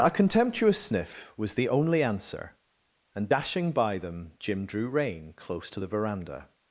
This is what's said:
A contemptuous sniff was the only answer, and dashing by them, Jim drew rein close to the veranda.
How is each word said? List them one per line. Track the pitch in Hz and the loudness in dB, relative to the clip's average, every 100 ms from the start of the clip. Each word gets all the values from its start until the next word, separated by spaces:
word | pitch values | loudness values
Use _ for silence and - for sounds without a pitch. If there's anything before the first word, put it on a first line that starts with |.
A | 143 | 2
contemptuous | - 196 220 247 - 220 196 | 4 4 6 4 4 4 4
sniff | - 101 - - - - | 2 0 -2 -12 -16 -6
was | 107 | -2
the | - 127 | 0 2
only | 131 160 165 | 2 4 2
answer, | 127 101 - 82 82 _ _ _ _ _ _ | 2 0 -4 -6 -12 _ _ _ _ _ _
and | 101 104 | -6 0
dashing | 139 147 180 175 | 0 0 -2 0
by | 135 110 95 | 2 0 0
them, | 87 85 82 - | -6 -8 -12 -8
Jim | - 98 | -4 -2
drew | 98 104 120 | -2 -4 -2
rein | 143 139 82 78 | -2 -2 -6 -14
close | - - 87 - | -18 -8 -8 -6
to | - | -8
the | 95 | -4
veranda. | 107 107 101 82 67 - _ _ | -2 -2 -4 -8 -12 -14 _ _